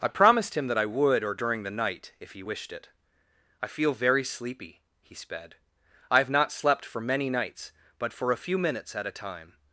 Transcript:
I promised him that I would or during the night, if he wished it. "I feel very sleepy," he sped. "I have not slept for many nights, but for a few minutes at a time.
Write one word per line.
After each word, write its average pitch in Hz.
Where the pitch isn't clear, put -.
I 120
promised 214
him 135
that 120
I 107
would 123
or 104
during 113
the 98
night, 104
if -
he 95
wished 98
it. -
"I -
feel 151
very 127
sleepy," 120
he -
sped. 85
"I 127
have 135
not 143
slept -
for -
many 135
nights, 123
but 117
for 123
a 117
few 185
minutes 156
at 104
a 98
time. 85